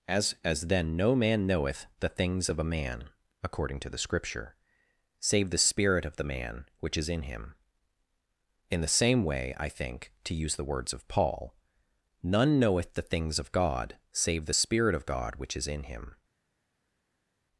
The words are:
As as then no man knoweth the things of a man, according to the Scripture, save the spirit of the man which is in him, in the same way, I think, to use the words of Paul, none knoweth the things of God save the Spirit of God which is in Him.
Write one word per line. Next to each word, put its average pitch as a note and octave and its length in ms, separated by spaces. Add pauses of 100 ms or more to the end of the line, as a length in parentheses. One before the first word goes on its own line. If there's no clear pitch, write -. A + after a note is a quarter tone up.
As G2+ 360
as E2 240
then E2 280
no G#2 200
man A2 320
knoweth D2+ 380 (140)
the F#2 100
things F2+ 400
of D#2+ 100
a D#2+ 60
man, C#2 440 (340)
according C#2 380
to - 80
the - 80
Scripture, - 580 (640)
save G2+ 320
the E2+ 60
spirit F#2+ 480
of D2 120
the D2 60
man B1 420 (140)
which - 180
is D#2 120
in E2 140
him, A#1+ 320 (1120)
in F2 120
the D#2+ 60
same A#2+ 380
way, C2 320
I D2+ 100
think, - 460 (100)
to - 100
use D#2 220
the D2+ 80
words C2+ 300
of - 140
Paul, - 460 (720)
none A#2+ 340
knoweth G2 360
the - 80
things D#2+ 360
of - 140
God C2+ 460 (160)
save E2 320
the - 80
Spirit A2+ 440
of C#2+ 120
God A#1+ 300
which C2+ 200
is - 100
in D2 180
Him. - 340 (1400)